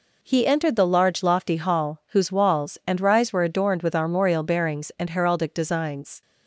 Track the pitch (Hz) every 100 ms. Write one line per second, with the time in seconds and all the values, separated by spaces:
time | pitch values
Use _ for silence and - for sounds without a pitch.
0 | _ _ - 254 240 294 330 220 180 180
1 | 185 170 180 180 - 165 170 170 151 156
2 | _ 202 180 190 202 156 143 - - 185
3 | 196 220 233 185 170 190 202 180 165 160
4 | 165 175 196 165 156 175 165 147 151 -
5 | 175 170 175 170 160 - 160 165 160 143
6 | 139 - _ _